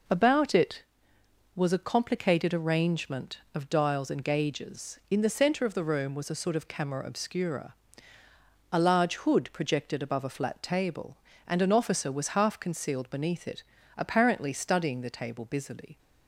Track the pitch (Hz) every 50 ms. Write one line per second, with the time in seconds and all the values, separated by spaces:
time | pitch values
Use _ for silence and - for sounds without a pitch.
0 | _ _ 196 175 233 240 269 294 294 - - 185 147 - - - _ _ _ _
1 | _ _ _ _ _ _ _ _ _ _ _ 180 180 170 185 185 _ - - 233
2 | 240 - 247 - - 202 175 165 180 170 175 170 160 160 160 160 165 170 170 160
3 | - - 139 127 - - - - _ _ - 151 135 - - 156 147 147 143 139
4 | 139 - 147 143 131 151 147 151 151 147 143 - - - - - - - - -
5 | _ _ 190 208 214 214 - - 277 294 302 - 254 220 185 196 165 156 156 143
6 | 135 139 139 147 143 - 160 - - 180 160 160 - _ - - 151 139 135 131
7 | 127 123 123 - - - - 180 180 175 147 - - - - _ _ _ - -
8 | - - - - - - - _ _ _ _ _ _ _ - 170 170 180 180 180
9 | 175 170 - - - 302 294 190 127 - - - 160 - 160 143 - - 156 135
10 | 143 139 143 135 131 131 - - 143 123 - - - - 180 185 190 180 151 -
11 | - - - _ _ _ - - _ - 175 180 190 185 208 233 240 - 190 -
12 | - 147 135 143 147 - - 202 208 220 - - - 175 160 - - - 139 131
13 | 127 - - 139 147 170 175 - - - - - - _ _ _ _ _ _ -
14 | - - - 226 233 247 202 - - 143 131 - - - 190 180 165 151 123 127
15 | 123 120 - - 127 117 117 - 113 - 143 143 139 - 120 - - - 156 _
16 | _ _ _ _ _